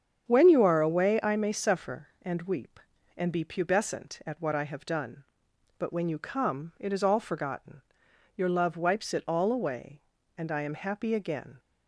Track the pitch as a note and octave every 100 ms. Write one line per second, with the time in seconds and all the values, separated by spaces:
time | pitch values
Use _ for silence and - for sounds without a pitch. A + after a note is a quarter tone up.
0 | _ _ - A#3+ F4+ D4 G3 D#3+ D#3 F3
1 | F#3+ A3 G#3 G#3+ G#3 G#3 A3 F3+ - B2+
2 | - _ F#3 F3 F3+ E3 - - _ _
3 | _ - F3 E3 D#3 - E3+ F#3 - B2+
4 | - - - D3+ D#3+ D3+ D3 C#3+ - D#3+
5 | A#2+ C#3 _ _ _ _ _ _ F3 F3
6 | E3+ D#3 - C4+ A#3 C3+ E3 _ G3+ G3
7 | G3 G#3+ - E3 C#3+ C3 - C#3+ _ _
8 | _ _ _ - F3+ F3+ F3 E3 F3 G#3
9 | - D#3+ - E3 G3 B3 E3 B2 C#3 D3
10 | _ _ _ - D#3+ D3 D3 D3+ G3 G3+
11 | A3+ A3 F3+ C#3 - B2+ _ _